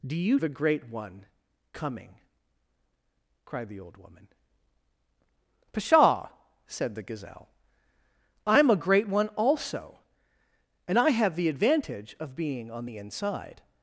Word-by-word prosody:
"Do 140 +4 -6
you 200 +11 +2
the 220 - 0
great 145 -2 -1
one 105 -4 -12 0.5
coming?" - - -9 1.3
cried 120 -3 -8
the 100 -2 -14
old 85 -3 -18
woman. - - -25 1.4
"Pshaw!" - - +5 0.4
said 110 - -6
the 110 - -8
gazelle; 105 0 -14 1.0
"I'm 265 +5 +6
a 220 - +7
great 195 +4 +3
one 210 +2 +1
also 240 +8 -2 0.9
and - - +1
I 280 +6 +5
have 215 -8 +1
the 175 -1 0
advantage 200 - -1
of 145 -5 -10
being 135 -8 -6
on 120 +1 -9
the 120 -2 -10
inside. 150 - -7
155 Hz, 125 wpm, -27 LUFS, -, 1.4 s, a